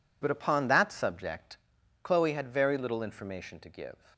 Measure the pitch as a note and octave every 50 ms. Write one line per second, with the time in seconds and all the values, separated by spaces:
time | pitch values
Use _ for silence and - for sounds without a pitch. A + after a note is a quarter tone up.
0 | _ _ _ _ - C#3 C#3+ - - - D3+ C#3+ C#3 A#2+ C3+ E3 G3+ G3+ - -
1 | - G#2 F2 F2 F#2 E2+ D#2+ - _ _ - _ _ _ _ _ _ _ _ _
2 | _ - F#3 F3 E3 D#3 D3 D3+ C3+ B2 A#2+ C#3 C#3 C#3 C#3+ C3+ B2 A#2+ A#2 A2+
3 | A2+ G#2 G#2 - G#2+ G2 F#2+ F2+ - - F2+ D#2+ - E2+ E2 - D2 B1 - _
4 | _ - _